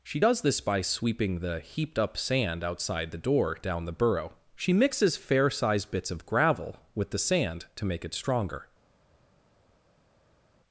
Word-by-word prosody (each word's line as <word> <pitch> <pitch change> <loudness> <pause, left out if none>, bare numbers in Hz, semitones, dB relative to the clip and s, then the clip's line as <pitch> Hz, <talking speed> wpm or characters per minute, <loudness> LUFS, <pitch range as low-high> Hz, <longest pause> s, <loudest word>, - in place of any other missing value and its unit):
She 145 - -5
does 230 +8 +4
this 140 -3 +2
by 100 -2 0
sweeping 105 -1 0
the 85 -2 -4
heaped 155 - -5
up - - 0
sand 105 -11 0
outside 85 -1 -3
the 85 - -9
door 135 +12 +1
down 85 -4 -4
the 85 - -6
burrow. 115 +5 0 0.2
She 180 - +1
mixes 210 - +4
fair 135 +1 +3
sized 105 -3 0
bits 95 0 -3
of 85 - -8
gravel - - +2 0.2
with - - -3
the - - -3
sand 85 +1 +1
to 110 - -6
make 85 -3 -3
it 85 - -6
stronger. 120 - -2
105 Hz, 160 wpm, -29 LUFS, 85-135 Hz, 0.2 s, does